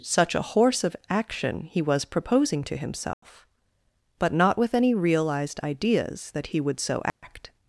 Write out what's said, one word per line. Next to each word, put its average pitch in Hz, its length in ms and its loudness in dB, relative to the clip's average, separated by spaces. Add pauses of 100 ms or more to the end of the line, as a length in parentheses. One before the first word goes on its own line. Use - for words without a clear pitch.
Such - 320 2
a - 60 2
horse 247 420 2
of 170 120 -2 (140)
action - 540 -4
he 165 180 -2
was 147 240 2
proposing 240 600 0
to 156 120 -6
himself, - 720 -10 (720)
but 165 140 0
not 180 240 4
with 226 160 0
any 247 200 4
realized 160 720 0
ideas 151 720 -2
that 147 140 -6
he 160 120 0
would 139 200 -2
so - 240 -4
act. - 460 -8 (180)